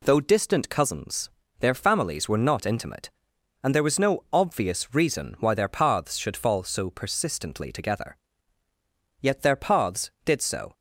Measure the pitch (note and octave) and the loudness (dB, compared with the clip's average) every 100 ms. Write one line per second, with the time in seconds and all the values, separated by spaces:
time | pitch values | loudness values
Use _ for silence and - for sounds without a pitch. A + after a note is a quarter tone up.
0 | - D3 C#3 G#3 - F#3 - - C#3 D2+ | 4 4 6 2 4 0 0 0 0 -2
1 | - - - _ _ _ A#2+ B2+ G3 G#3+ | -8 -8 -8 _ _ _ 0 2 2 2
2 | F#2+ D2+ - G#2+ B2+ C3+ G#2+ A2+ D2 - | 0 -4 0 2 2 0 0 -4 -6 -12
3 | - _ _ _ _ _ C3+ C#3+ D3+ C3+ | -16 _ _ _ _ _ 0 2 2 2
4 | G3+ F3 _ D#3+ F#3 - F#2+ F2 - C3+ | 2 0 _ 2 2 0 -2 -2 -2 0
5 | E3 - C#2 - A2 G#2+ G2 - D#3 G2+ | 0 -2 -8 -2 0 0 -2 2 2 2
6 | - - - - A#2+ G2+ F#2 - F#2+ - | -2 -6 -6 -2 0 0 -2 -4 -4 -6
7 | G2 - E3 - D#2+ - C#2 - - G#2 | -8 -4 -4 -6 -8 -8 -10 -6 -4 -4
8 | - - _ _ _ _ _ _ _ _ | -6 -16 _ _ _ _ _ _ _ _
9 | _ _ C3+ C3+ C#3+ C3+ - G3 G2 F#2 | _ _ -2 2 2 2 2 2 2 -2
10 | - _ - D3 - - G1+ _ | -8 _ 0 0 0 -6 -10 _